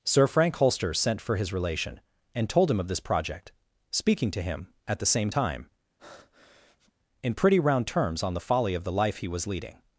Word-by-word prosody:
Sir 135 -1 +6
Frank 160 +3 +3
Holster 130 -2 +2
sent 115 -3 +1
for 115 - -2
his 105 -3 -3
relation, 90 -4 -3 0.3
and 115 -2 -2
told 180 +1 +4
him 105 - +1
of 90 - -4
this 90 -2 -2
project, - - -4 0.4
speaking 175 - +1
to - - -5
him, - - -7
at - - -3
the - - -5
same 105 - +4
time, 105 - -2 1.6
in 120 -3 -1
pretty 195 - +5
round 135 -8 +2
terms 80 -6 -1
on 95 -2 -2
the 85 - -4
folly 120 -2 0
of 85 - -6
the 90 - -5
life 105 +1 0
he 95 - -7
was 85 +2 -4
leading. 90 -5 -8
105 Hz, 200 wpm, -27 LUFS, 90-130 Hz, 1.6 s, Sir